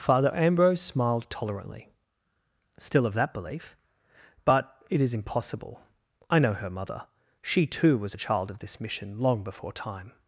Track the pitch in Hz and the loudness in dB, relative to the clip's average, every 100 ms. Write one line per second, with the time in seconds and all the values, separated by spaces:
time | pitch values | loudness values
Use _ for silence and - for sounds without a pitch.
0 | - 127 135 185 165 175 180 180 - 127 | 4 4 4 4 2 6 4 4 -2 0
1 | 120 117 - - 110 101 90 104 - _ | 0 0 -4 -6 -6 -6 -10 -14 -18 _
2 | _ _ _ _ _ _ _ - - 143 | _ _ _ _ _ _ _ -14 0 2
3 | 117 107 139 107 82 151 - _ _ _ | 2 0 -2 -4 -8 -10 -14 _ _ _
4 | _ _ - _ - 135 - _ _ 156 | _ _ -20 _ 2 2 0 _ _ 0
5 | 131 117 104 120 - 117 - - _ _ | 2 0 -2 -4 -4 -8 -10 -16 _ _
6 | _ _ _ 165 123 101 98 92 95 - | _ _ _ 4 4 2 -6 -8 -8 -10
7 | - _ _ _ - - 156 - 165 127 | -12 _ _ _ -2 0 0 2 4 4
8 | 101 - - 104 95 98 101 - 110 - | -2 -8 -2 -2 -2 -8 -10 -8 -8 -8
9 | 101 104 131 113 98 - - - 113 98 | -8 -2 0 0 -4 -10 -12 -10 -10 -10
10 | 95 _ | -14 _